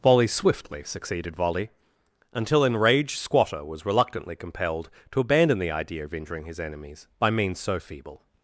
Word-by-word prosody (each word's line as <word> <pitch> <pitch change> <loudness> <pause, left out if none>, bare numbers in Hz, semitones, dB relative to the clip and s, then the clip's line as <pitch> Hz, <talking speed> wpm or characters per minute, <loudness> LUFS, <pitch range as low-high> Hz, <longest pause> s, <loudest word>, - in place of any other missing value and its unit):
Volley 125 -3 +7
swiftly 75 -7 0
succeeded 85 +2 -7
volley, 90 +4 -1 0.6
until 145 +6 +3
enraged 125 +3 +4
squatter 75 - +2
was 80 +1 -11
reluctantly - - 0
compelled 85 -2 -5 0.2
to - - -1
abandon 140 - +5
the 90 -2 -2
idea 80 0 -5
of 75 - -12
injuring 80 -1 -8
his 85 0 -12
enemies 75 -1 -10
by 110 -2 +4
means 100 -5 -1
so - - -2
feeble. - - -15
85 Hz, 155 wpm, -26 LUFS, 80-115 Hz, 0.6 s, Volley